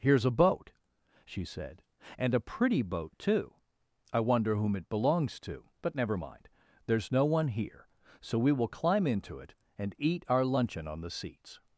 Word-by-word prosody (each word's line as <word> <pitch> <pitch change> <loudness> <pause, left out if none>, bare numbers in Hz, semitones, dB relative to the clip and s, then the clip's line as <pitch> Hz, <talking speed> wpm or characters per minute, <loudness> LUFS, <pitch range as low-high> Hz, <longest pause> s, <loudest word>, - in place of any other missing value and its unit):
"Here's 135 -1 +5
a 130 - +4
boat!" 115 - +4 0.5
she - - -7
said. - - -10 0.3
"And 125 -1 0
a 125 - +5
pretty 235 - +1
boat, 85 -4 -5
too. - - 0 0.6
I 115 - +3
wonder 110 -2 +3
whom 105 -1 0
it 85 - -11
belongs 135 +6 +1
to. - - -10 0.2
But 170 - -2
never 120 -6 -1
mind, 85 - -10 0.4
there's 115 +1 0
no 130 +2 +5
one 160 0 +2
here; 110 -3 -6 0.3
so 115 - -2
we 140 +5 +5
will 120 -5 0
climb 180 +2 +2
into 110 -7 -3
it - - -19 0.2
and 100 -1 -6
eat 165 +4 0
our 130 +1 +4
luncheon 120 - 0
on 75 +1 -8
the 85 0 -9
seats." - - -10
120 Hz, 185 wpm, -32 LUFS, 105-140 Hz, 0.6 s, Here's